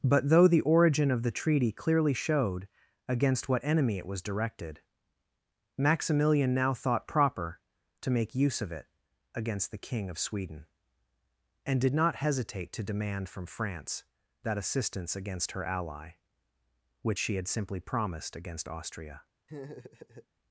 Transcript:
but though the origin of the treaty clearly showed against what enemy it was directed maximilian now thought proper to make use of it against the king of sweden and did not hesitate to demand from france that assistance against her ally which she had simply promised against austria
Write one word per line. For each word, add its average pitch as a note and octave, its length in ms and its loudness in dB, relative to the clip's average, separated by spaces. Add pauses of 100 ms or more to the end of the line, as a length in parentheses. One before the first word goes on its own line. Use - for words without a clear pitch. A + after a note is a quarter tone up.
but C3+ 260 4
though E3+ 180 8
the E3 140 6
origin D3+ 500 4
of A#2+ 120 0
the A#2+ 80 0
treaty C3+ 400 2
clearly D#3+ 420 2
showed G#2 540 0 (400)
against C3 400 2
what B2+ 160 2
enemy C#3 340 2
it F2 100 -6
was F#2+ 140 -4
directed G2+ 600 -4 (960)
maximilian D3 760 4
now C3 200 2
thought A#2+ 340 -2
proper B2+ 520 0 (420)
to - 80 -4
make A#2+ 260 0
use C3+ 260 2
of F2+ 100 -4
it D#2+ 160 -8 (480)
against A2 360 -2
the A2 60 -8
king G#2 320 -6
of E2+ 100 -8
sweden D#2+ 460 -6 (1000)
and C3+ 140 2
did B2+ 140 4
not D#3+ 220 4
hesitate C3 580 -4
to A2 100 -6
demand G2+ 460 -2
from F#2 160 -8
france F2 580 -6 (400)
that G#2+ 140 -2
assistance G2+ 580 -4
against F#2+ 360 -6
her F#2+ 120 -6
ally E2 520 -6 (880)
which A2 160 2
she - 160 -2
had F#2 140 -2
simply G2 320 -4
promised G2 560 -4
against E2+ 320 -8
austria D#2+ 540 -10 (1300)